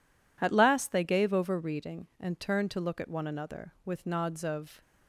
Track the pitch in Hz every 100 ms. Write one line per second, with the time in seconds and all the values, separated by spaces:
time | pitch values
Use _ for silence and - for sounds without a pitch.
0 | _ _ _ _ 185 214 240 277 - 185
1 | 170 180 208 190 180 180 160 151 165 165
2 | 175 _ 185 175 - 202 202 190 175 170
3 | - 160 156 151 151 - 170 _ - 180
4 | 175 170 170 160 165 151 156 - _ _